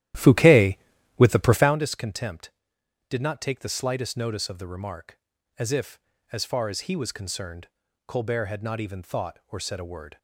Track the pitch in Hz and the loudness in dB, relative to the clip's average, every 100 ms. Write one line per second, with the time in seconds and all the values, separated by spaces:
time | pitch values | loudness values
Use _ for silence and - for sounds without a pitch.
0 | _ - 156 120 165 135 98 - _ _ | _ 6 6 10 8 8 6 0 _ _
1 | _ - 123 107 - 110 143 151 151 - | _ 4 6 6 4 4 4 2 -4 -6
2 | 117 - 117 82 - _ _ _ _ _ | -10 -8 -10 -12 -20 _ _ _ _ _
3 | _ 127 147 143 - 131 - - 131 127 | _ -4 -4 -4 -6 -6 -6 -4 -4 -4
4 | 117 123 117 107 - 90 90 90 101 82 | -6 -4 -4 -4 -8 -10 -12 -10 -10 -12
5 | - _ _ _ _ - 113 139 - - | -16 _ _ _ _ -8 -2 -2 -4 -16
6 | _ _ _ 110 - 127 107 95 - 185 | _ _ _ -10 -6 -4 -4 -8 -8 -6
7 | 117 - 95 - 92 85 - _ _ _ | -8 -10 -10 -10 -10 -14 -18 _ _ _
8 | - 127 113 117 101 107 110 110 104 95 | -8 -6 -4 -4 -4 -6 -8 -6 -8 -10
9 | 90 120 87 - _ 101 - 95 87 87 | -8 -6 -8 -12 _ -10 -8 -8 -10 -12
10 | 76 - | -14 -18